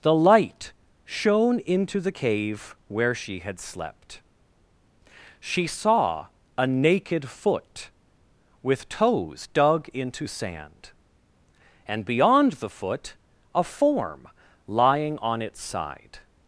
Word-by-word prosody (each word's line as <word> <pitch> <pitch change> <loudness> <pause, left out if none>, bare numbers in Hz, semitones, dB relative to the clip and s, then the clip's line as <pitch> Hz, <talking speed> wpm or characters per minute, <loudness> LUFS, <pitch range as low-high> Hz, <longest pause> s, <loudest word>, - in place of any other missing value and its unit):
The 155 - +5
light 185 +8 +5 0.3
shone 225 +3 +3
into 190 +1 -1
the 195 0 -2
cave 105 - -3
where 120 +4 0
she 100 -5 -8
had 95 0 -9
slept. - - -12 1.2
She 180 -1 -1
saw 215 +7 +1 0.3
a 130 - +2
naked 160 +3 +2
foot - - -4 0.7
with 130 -4 -1
toes 220 +1 0
dug 155 0 +4
into 130 +3 -6
sand 80 - -10 0.9
and 105 +1 -5
beyond 250 - +5
the - - -8
foot - - -7 0.4
a - - +3
form 280 - -1 0.4
lying 135 +8 +3
on 115 -1 -2
its 110 - -10
side. - - -9
145 Hz, 110 wpm, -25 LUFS, -, 1.2 s, The